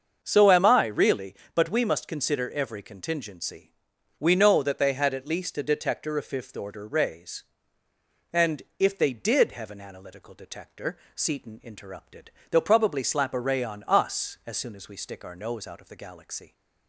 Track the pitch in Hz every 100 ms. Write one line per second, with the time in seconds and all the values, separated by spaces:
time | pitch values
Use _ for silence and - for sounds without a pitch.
0 | _ _ - 208 202 180 196 247 117 107
1 | 214 123 98 - - - 156 220 226 147
2 | - 151 - 139 123 147 139 107 - 101
3 | - 160 107 90 - 85 _ _ _ _
4 | _ _ 156 180 208 175 139 135 139 131
5 | 143 131 135 170 180 - 131 147 143 120
6 | 151 151 - 131 - 120 101 104 107 151
7 | 120 82 87 - _ _ _ _ _ _
8 | _ _ _ 175 170 151 - _ 190 196
9 | 147 117 208 277 180 - 110 101 98 95
10 | 95 95 - 95 95 - 90 - 123 185
11 | _ - - 143 117 110 117 104 98 92
12 | _ 85 - _ _ 165 160 220 214 147
13 | 127 147 135 127 127 135 120 104 - 190
14 | - - - - - 110 120 101 - 101
15 | - 110 95 87 107 117 98 85 98 95
16 | 98 87 82 - 82 _ _ _